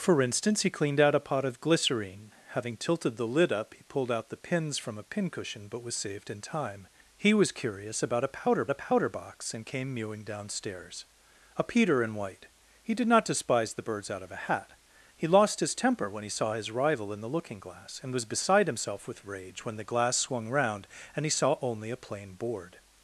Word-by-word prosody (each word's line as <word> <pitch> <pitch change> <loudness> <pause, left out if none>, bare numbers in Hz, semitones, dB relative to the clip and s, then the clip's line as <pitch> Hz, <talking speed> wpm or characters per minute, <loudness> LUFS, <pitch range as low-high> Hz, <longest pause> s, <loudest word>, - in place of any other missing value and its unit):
For 180 -6 +5
instance 200 - +3
he 190 - +3
cleaned 145 -3 0
out 145 0 +8
a 145 - +6
pot 135 -1 -1
of 130 -2 -4
glycerine. 110 - +1 0.2
Having 120 -3 -4
tilted 165 -4 -1
the 120 - -2
lid 165 +10 +4
up, 110 +2 -3
he - - -24
pulled 130 -3 -3
out 115 -2 -2
the - - -12
pins 155 -7 0
from 120 -4 -9
a 105 - -12
pincushion, 155 - -5
but 115 +3 -9
was 120 0 -4
saved 100 0 -5
in 105 -2 -10
time; 105 - -6 0.3
he 210 +1 +6
was 190 -4 +5
curious 105 +2 -5
about 120 +1 0
a 135 0 -2
powder 240 -1 +2
a 140 - -1
powder 250 -1 +2
box, - - -8
and 110 -1 -9
came 130 +1 -5
mewing 110 -2 -7
downstairs 105 -1 -8 0.5
a - - +2
Peter 225 - +4
in 110 -1 -3
white; 100 -3 -8 0.3
he 225 - -1
did 245 0 0
not 225 -2 +8
despise 120 - +2
the - - -10
birds 105 -2 -4
out 95 - -5
of 95 - -15
a - - -9
hat; - - -2 0.4
he - - -1
lost 205 +4 +7
his 175 - +2
temper 245 - +1
when 105 0 -9
he 105 - -9
saw 110 +2 -1
his 110 -1 -4
rival 125 -4 +1
in 105 0 -8
the 115 +2 -8
looking 165 -10 -4
glass, 90 +1 -13
and 130 -2 -7
was 125 -3 -2
beside 195 - +5
himself 105 -1 -4
with 120 -3 -11
rage 95 -2 -11
when 115 -3 -6
the 110 - -10
glass 120 +1 +3
swung 120 -2 +1
round 110 -8 0 0.3
and 150 - -1
he 155 - 0
saw 155 - +4
only 115 -3 -4
a 125 - -5
plain 100 -5 -12
board. 115 +6 -7
120 Hz, 220 wpm, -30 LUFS, 105-155 Hz, 0.5 s, out